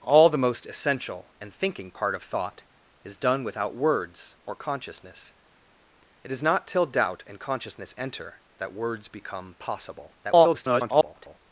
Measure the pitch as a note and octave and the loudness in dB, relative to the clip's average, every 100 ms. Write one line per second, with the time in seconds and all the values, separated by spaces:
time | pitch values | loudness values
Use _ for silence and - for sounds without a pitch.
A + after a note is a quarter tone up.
0 | - D3+ D#3+ C#3+ B2+ A#2+ A2 - D3+ C3+ | 8 8 8 6 0 -2 -8 -4 -2 -2
1 | - F2+ - _ G#2 - G3 F#3+ F#2 - | -4 -10 -12 _ -18 -6 -6 -4 -14 -4
2 | G2+ F#2+ - A#2 F#2+ - _ _ _ _ | -2 -2 -4 -4 -4 -10 _ _ _ _
3 | G#2 G2+ B2+ C3+ A#2 G#2+ G#2 - D3+ B2 | -16 -2 0 0 -2 -2 -4 0 2 2
4 | F2 F2 - - - A#2 - C#3 - - | -2 -12 -20 -16 -12 -8 -6 -6 -8 -14
5 | F2+ - - _ _ _ _ _ _ _ | -18 -18 -20 _ _ _ _ _ _ _
6 | _ _ B2 C3 D3+ F#3+ - F#3 D#3+ B2+ | _ _ -8 -2 2 0 0 0 2 2
7 | G2+ F#2 - G2+ - C3 A2 - F#2+ - | 0 -2 -14 -12 -6 -6 -6 -12 -14 -8
8 | C3 - E2+ - _ _ F#2+ G2 A#2 A2+ | -8 -8 -12 -16 _ _ -8 -4 -4 -6
9 | G#2 G#2+ - F#2+ F#2 F2 - G#2 - D#2+ | -10 -16 -10 -10 -12 -10 -8 -6 -8 -14
10 | D2 _ G#2 E3+ E3 D#3 C3 B2 A#2+ C#3+ | -16 _ 4 8 8 4 0 0 4 4
11 | - - - - _ | 4 -2 -20 -20 _